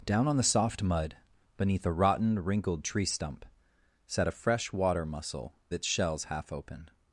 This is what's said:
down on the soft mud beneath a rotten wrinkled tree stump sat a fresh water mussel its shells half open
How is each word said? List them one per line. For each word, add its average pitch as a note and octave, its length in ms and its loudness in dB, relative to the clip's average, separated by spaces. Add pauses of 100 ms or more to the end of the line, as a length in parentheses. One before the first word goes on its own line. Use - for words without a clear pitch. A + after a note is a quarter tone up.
down A2 240 2
on D3 80 2
the B2+ 80 4
soft A2 380 2
mud E2 360 0 (400)
beneath G2 280 2
a F2+ 60 2
rotten G2 480 4
wrinkled F#2 440 0
tree G2+ 220 -2
stump - 400 -6 (640)
sat F#2 200 0
a - 40 0
fresh - 420 -2
water F2+ 320 2
mussel D2 480 -8 (200)
its E2+ 140 -4
shells D#2+ 380 0
half D2+ 260 -8
open D2 400 -12 (220)